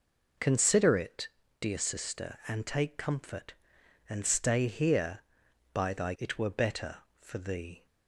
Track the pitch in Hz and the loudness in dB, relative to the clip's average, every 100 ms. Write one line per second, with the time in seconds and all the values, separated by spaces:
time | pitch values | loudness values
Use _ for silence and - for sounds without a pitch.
0 | _ _ _ _ - 131 - 208 196 101 | _ _ _ _ 2 4 4 6 6 6
1 | 85 - - _ _ _ 110 95 - 95 | 0 -10 -14 _ _ _ -4 -2 -4 -4
2 | - - 90 - - 110 - 143 147 - | -8 -8 -10 -10 -6 -4 -2 -2 -2 -2
3 | - 143 - 98 - - _ _ - _ | -2 -2 -4 -10 -10 -20 _ _ -20 _
4 | - 104 101 - 123 120 120 - 156 127 | -8 -4 0 0 2 2 0 0 4 4
5 | 82 95 _ _ _ _ _ 104 92 95 | 2 -8 _ _ _ _ _ -2 -2 0
6 | 90 92 - - 107 - 113 - 80 - | -2 -4 -6 -2 -2 2 0 0 -8 -10
7 | _ _ - 107 95 92 85 85 _ _ | _ _ -10 -8 -6 -6 -8 -14 _ _